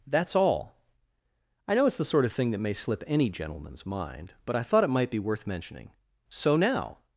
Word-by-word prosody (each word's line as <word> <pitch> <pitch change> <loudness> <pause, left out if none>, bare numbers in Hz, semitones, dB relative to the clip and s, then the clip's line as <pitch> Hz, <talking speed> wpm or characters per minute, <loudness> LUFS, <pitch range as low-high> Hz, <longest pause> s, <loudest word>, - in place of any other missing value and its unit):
That's 170 +7 0
all. 190 -1 +2 0.9
I 200 - +2
know 265 +4 +5
it's 260 - +2
the 160 - -1
sort 135 - +4
of 115 - -3
thing 125 -3 0
that 105 - -3
may 105 0 -2
slip 110 +2 -1
any 150 -4 +2
gentleman's 80 -3 -10
mind, 90 -3 -8
but 120 - -2
I 120 - 0
thought 215 - +4
it - - +2
might 130 -1 +1
be 110 - -3
worth 110 +1 -4
mentioning. 90 -5 -9 0.4
So 150 0 +2
now!" 205 +11 +1
120 Hz, 210 wpm, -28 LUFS, 100-155 Hz, 0.9 s, know